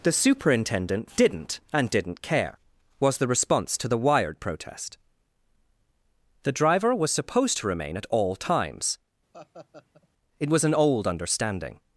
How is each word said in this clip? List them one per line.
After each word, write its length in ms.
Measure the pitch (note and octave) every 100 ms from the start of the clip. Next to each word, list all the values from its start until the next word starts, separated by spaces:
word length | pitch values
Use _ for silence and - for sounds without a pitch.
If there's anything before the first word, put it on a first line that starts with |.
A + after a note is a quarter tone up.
"The 80 | F3
superintendent 1040 | - C4 C#4 D#3+ A#2+ A2 G2+ F2+ G2 -
didn't 440 | - A#3+ F2 D#2 - _
and 180 | D3+ B2
didn't 300 | A2 F2 F2
care," 380 | - D3+ F2 - _ _ _ _
was 160 | C#3 C3
the 100 | B2+
response 500 | B2 - C#3+ F2 -
to 100 | B2
the 80 | A#2
wired 420 | C3 C#3+ E2 D#2
protest. 580 | G2+ D#2+ - - - - _ _ _ _ _ _ _ _ _ _ _ _ _ _
"The 100 | C#3+
driver 420 | C3 D#3 F3+ A3+
was 160 | B3 D#3
supposed 480 | - - B3 C4 -
to 100 | G#2
remain 300 | F2 D2 F2+
at 80 | -
all 240 | A#2 F#2+
times. 640 | F#2+ - E3 D#2+ G#1+ - - _ _ _ F3+ D3+ E3+ - D#3 _ _ _ _ _ _
It 80 | D3
was 160 | D#3+
an 100 | D#3
old 320 | D3+ D3+ B2 F#2+
understanding." 760 | E2+ E2+ - A2 F#2+ C#2+ G#1 _